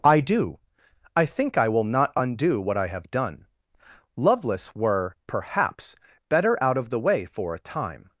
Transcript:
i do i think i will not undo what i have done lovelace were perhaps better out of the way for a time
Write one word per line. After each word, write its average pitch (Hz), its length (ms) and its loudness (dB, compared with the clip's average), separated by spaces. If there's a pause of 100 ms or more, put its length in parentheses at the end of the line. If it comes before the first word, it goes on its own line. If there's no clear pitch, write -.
i 151 160 8
do 139 380 -2 (580)
i 165 120 2
think 269 320 -2
i 113 100 4
will 110 140 2
not 131 320 0
undo 127 440 0
what 98 160 -2
i 98 120 0
have 87 240 -10
done 117 340 -6 (720)
lovelace 139 580 0
were 101 420 -2 (120)
perhaps - 680 -4 (320)
better 190 360 2
out 131 120 2
of 123 140 -4
the 120 100 -2
way 127 260 0
for 87 280 -6
a 82 60 -8
time 82 500 -10 (100)